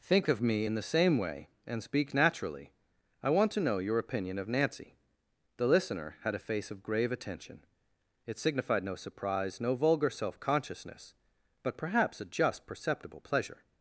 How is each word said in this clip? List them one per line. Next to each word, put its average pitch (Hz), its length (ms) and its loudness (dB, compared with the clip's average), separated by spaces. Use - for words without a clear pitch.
Think 190 260 4
of 113 140 2
me 110 240 2
in 107 120 0
the 110 60 -2
same 165 380 4
way, 78 300 -4
and 113 160 -6
speak 143 320 -2
naturally. 98 580 0
I 131 80 0
want 202 240 4
to 214 80 0
know 113 180 2
your 104 200 0
opinion 98 400 -4
of 98 100 -6
Nancy.' 131 460 -2
The 120 100 0
listener 113 560 2
had 107 120 0
a 98 40 -4
face - 320 -4
of 98 120 -10
grave 113 280 0
attention: 85 540 -10
it 113 140 -8
signified 123 460 0
no 95 100 -4
surprise, 98 640 -4
no 120 160 0
vulgar 147 340 4
self - 300 -4
consciousness, - 760 -4
but 127 140 -4
perhaps 190 440 0
a 101 40 -8
just 131 400 0
perceptible - 560 -6
pleasure. - 440 -4